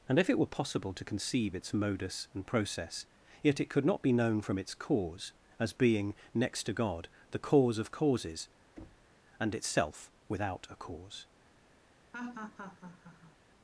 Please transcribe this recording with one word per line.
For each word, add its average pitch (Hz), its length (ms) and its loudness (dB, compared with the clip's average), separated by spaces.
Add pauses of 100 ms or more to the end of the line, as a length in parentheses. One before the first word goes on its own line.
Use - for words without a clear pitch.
And 135 100 6
if 185 100 4
it 262 100 4
were - 80 4
possible - 460 -4
to - 120 -10
conceive 104 500 0
its - 180 -6
modus 101 600 -2
and 95 120 -8
process, 101 600 -2 (380)
yet 143 160 4
it 147 100 -2
could 131 160 2
not - 160 2
be 135 100 4
known 117 300 4
from 104 160 -2
its 95 160 -6
cause, 95 600 -2 (260)
as 113 140 0
being, 107 420 4 (180)
next - 300 0
to 117 100 -2
God, 95 340 -2 (240)
the - 80 -6
cause 123 380 6
of 107 140 -4
causes, 110 580 -2 (920)
and 110 160 0
itself - 560 -2 (160)
without 101 420 -4
a 101 60 -14
cause. - 520 -14 (2250)